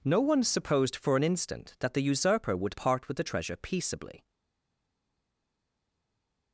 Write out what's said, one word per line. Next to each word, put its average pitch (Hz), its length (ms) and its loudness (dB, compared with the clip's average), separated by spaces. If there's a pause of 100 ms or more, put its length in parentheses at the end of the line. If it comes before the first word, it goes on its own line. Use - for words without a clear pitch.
No 151 160 4
one 277 220 4
supposed 143 540 2
for 135 200 0
an 131 60 2
instant - 560 -2
that 127 160 -2
the 143 80 0
usurper 139 560 0
would 98 220 -2
part 127 320 0
with 135 100 -6
the 165 60 -4
treasure 87 340 -4
peaceably. - 720 -8 (2250)